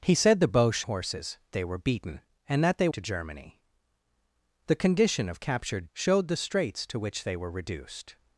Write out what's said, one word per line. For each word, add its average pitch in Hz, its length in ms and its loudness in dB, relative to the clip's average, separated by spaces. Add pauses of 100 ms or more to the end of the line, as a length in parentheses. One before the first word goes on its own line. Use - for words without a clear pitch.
He 180 140 6
said 214 240 6
the 170 80 4
Boche 117 380 4
horses - 580 -6 (140)
they 95 120 -2
were 90 140 -4
beaten 92 420 -2 (280)
and 143 140 2
that 180 160 2
they 175 140 4
to - 80 -8
Germany. 82 600 -8 (1040)
The 160 100 2
condition 185 520 2
of 85 120 -8
captured 107 520 -4
Showed 185 360 0
the 165 80 -2
straits - 520 -4
to 120 120 -6
which 104 240 -6
they 92 120 -2
were 87 140 -6
reduced. 85 680 -10 (220)